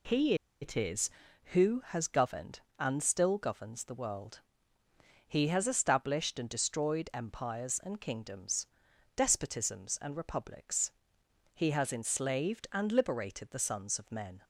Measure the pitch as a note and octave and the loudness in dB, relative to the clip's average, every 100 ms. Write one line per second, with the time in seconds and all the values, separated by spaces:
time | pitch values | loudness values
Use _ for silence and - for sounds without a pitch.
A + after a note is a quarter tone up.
0 | - A#3+ D4+ F3 _ _ - C#3 G2 G2 | 0 2 4 2 _ _ -4 -2 -2 -2
1 | - - - - - F3+ G3 B3 - F3 | -4 -6 -20 -20 0 4 6 4 -4 -4
2 | D#3 C#3+ B2+ D#2 F2+ - _ - C3+ C#3 | 0 2 2 0 -10 -16 _ -4 0 2
3 | - - F3+ G3+ - G#2 G#2+ A#2 - B2 | 2 4 4 4 -2 -4 -10 -12 -10 -6
4 | A#2 G2+ G#2+ - _ _ _ _ _ _ | -4 -4 -8 -16 _ _ _ _ _ _
5 | - - _ D#3 D3 F#3 A3+ C4 - C3+ | -20 -20 _ 2 4 4 2 2 6 4
6 | C#3 C#3+ - - A#2 A#2 - D3+ D3+ D#3 | 4 -2 -2 -4 -4 -2 0 0 0 0
7 | E3 B2+ A#2 - A#2+ A#2 B2+ - F#3 G#3 | -2 -6 -6 -6 -4 -4 -4 -4 -4 -6
8 | - A2+ A2 G2 F#2 - - _ _ _ | -4 -6 -6 -10 -4 -4 -4 _ _ _
9 | _ - C4 - D#3 - - G2+ F#2+ - | _ 0 2 2 0 -4 -4 -6 -8 -6
10 | C#3+ D3 - C3+ - - - - - _ | -6 -6 -4 -6 -6 -18 -6 -2 -2 _
11 | _ _ _ _ _ - D#3+ D3 C3+ A#2+ | _ _ _ _ _ 0 2 2 0 -2
12 | A2+ - C3+ C3 E3 A#3 - G3 G#3 A#3+ | -2 0 0 2 0 -4 -4 -2 4 4
13 | B3+ A#2+ G2 - - C3 - G#2 G2 - | 4 -2 -4 -8 -10 -4 -2 -2 -4 -6
14 | - A2 G2 F#2 | -4 -8 -8 -10